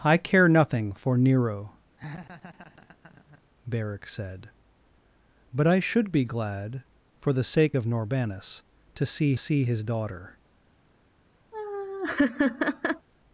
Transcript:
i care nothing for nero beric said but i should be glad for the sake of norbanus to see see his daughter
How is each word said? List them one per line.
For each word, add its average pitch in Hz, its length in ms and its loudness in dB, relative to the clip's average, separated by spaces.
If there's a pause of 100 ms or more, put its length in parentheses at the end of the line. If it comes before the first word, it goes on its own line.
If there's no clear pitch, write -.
i 156 140 6
care 180 320 4
nothing 131 440 4
for 127 220 -2
nero 120 640 2 (1900)
beric 107 400 -6
said 95 420 -10 (1040)
but 147 140 2
i 185 120 6
should 208 320 0
be 147 140 2
glad 110 600 -6 (340)
for 143 160 0
the 127 100 0
sake 151 320 2
of 127 100 0
norbanus 113 760 -4 (320)
to - 100 -2
see 139 300 0
see 139 300 0
his 117 220 -2
daughter 104 520 -6 (3000)